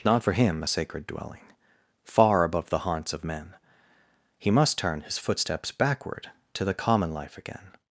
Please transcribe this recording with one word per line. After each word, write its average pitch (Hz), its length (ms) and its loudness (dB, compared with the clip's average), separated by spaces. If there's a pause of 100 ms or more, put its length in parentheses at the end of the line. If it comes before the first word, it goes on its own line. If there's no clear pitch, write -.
Not 113 200 4
for 98 120 0
him 87 300 2
a 78 60 -4
sacred 78 400 -4
dwelling, 76 340 -12 (640)
far 104 400 6
above 82 240 -2
the 80 120 0
haunts 80 340 -4
of 78 100 -10
men: 80 300 -8 (840)
He - 140 0
must 131 260 4
turn 78 240 -2
his - 160 -10
footsteps - 560 -4
backward - 580 -4 (220)
to - 140 -2
the 95 80 0
common 98 400 2
life 73 240 -10
again. - 320 -16 (200)